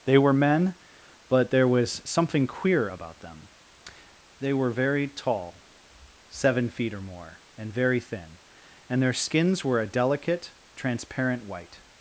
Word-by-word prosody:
They 135 +1 +7
were 140 0 +6
men 150 +7 +3 0.6
but 130 -1 +4
there 130 -1 +5
was 125 -1 +1
something 160 -5 +1
queer 180 - +1
about 85 -4 -12
them. 80 -2 -19 0.9
They 140 0 -2
were 130 -2 +1
very 140 +4 0
tall 90 -10 -5 0.7
seven 125 -3 +1
feet 115 -2 -5
or 100 - -11
more 90 -3 -15 0.2
and 110 0 -10
very 125 0 +2
thin; 90 -8 -12 0.5
and 125 +1 +1
their 130 -1 +2
skins 165 +6 +1
were 125 -4 +1
a 110 - -4
delicate, 145 +7 -1 0.2
transparent 125 -1 -3
white. 90 -3 -14
125 Hz, 145 wpm, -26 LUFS, 110-140 Hz, 0.9 s, They